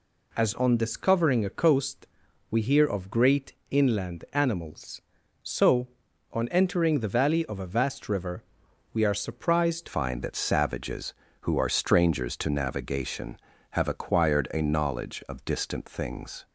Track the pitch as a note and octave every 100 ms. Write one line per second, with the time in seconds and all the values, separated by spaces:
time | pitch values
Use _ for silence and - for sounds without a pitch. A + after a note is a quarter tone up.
0 | _ _ _ - A2 - B2+ A#2 A2+ -
1 | - F#3 D#3+ B2 G2+ - E3 C#3 - -
2 | - _ _ _ _ A2+ G#2+ C#3+ D3+ G2+
3 | F#2 A2+ B2+ C#3+ - _ _ C#3 C#3 G#2+
4 | F#2 E2+ - C#3+ C#3+ F#2+ D#2+ D2 - -
5 | _ _ _ _ - - G3 B2+ B2 _
6 | _ _ _ A2+ A#2+ F3+ F#3 F3+ E3 D3
7 | G#2+ A#2 C#3+ E3 D#3+ G2 F2+ G#2 C3+ -
8 | - G2 F2 F2 _ _ _ _ _ A2
9 | G#2 G2+ - - - E3+ E3+ D#3+ - -
10 | C2 B1 - - - D#2 C#2+ B1 B1+ G#1+
11 | - _ _ _ - D2 C2 - - F#2
12 | F2 D2 B1 - D2+ C#2+ C2+ C#2 B1 C#2
13 | C2+ - A1+ A#1 _ _ _ - D2+ -
14 | - F2+ D#2+ D2 C#2 D#2+ D2+ D#2 D2 A#1+
15 | G#1+ - - B1 - D2 - C2+ - -
16 | C2 A#1+ - - -